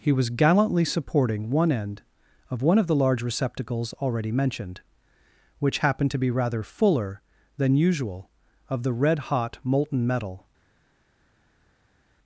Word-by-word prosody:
He 150 - +2
was 130 -3 +1
gallantly 170 - +4
supporting 125 -9 -1
one 160 +3 +3
end 105 -5 -4 0.5
of 125 -1 -5
one 175 +8 +6
of 210 - +1
the 160 - +2
large 130 -3 +2
receptacles 120 -1 -4
already 115 -5 -2
mentioned, 120 -8 -3 0.8
which 140 -1 +1
happened 140 -1 +1
to 140 - -3
be 130 -1 0
rather 120 -3 -1
fuller 105 - 0 0.4
than 135 0 +3
usual 130 - 0 0.4
of 130 -2 -4
the 130 0 -1
red 150 +6 +2
hot 115 -1 -2
molten 135 -1 0
metal. 105 -6 -4
130 Hz, 135 wpm, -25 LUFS, 115-145 Hz, 0.8 s, one